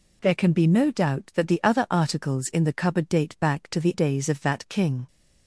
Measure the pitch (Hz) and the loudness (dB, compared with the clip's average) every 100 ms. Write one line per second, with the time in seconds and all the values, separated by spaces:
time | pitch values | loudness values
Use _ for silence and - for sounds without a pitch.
0 | _ _ 196 175 185 165 165 202 294 240 | _ _ -2 2 2 4 4 4 2 0
1 | 160 135 - - 165 175 208 233 233 180 | -2 -2 -4 -4 0 2 2 2 0 0
2 | 156 156 147 135 127 165 156 - 180 175 | 0 -2 -4 -4 -2 0 0 0 -2 -2
3 | 156 165 151 - 160 143 - 170 170 185 | 0 0 -2 -2 -2 -2 -6 -2 -2 0
4 | 156 139 139 143 143 143 - - 175 127 | 0 0 -2 -2 -4 -4 -6 -2 -2 -2
5 | 123 _ _ _ | -8 _ _ _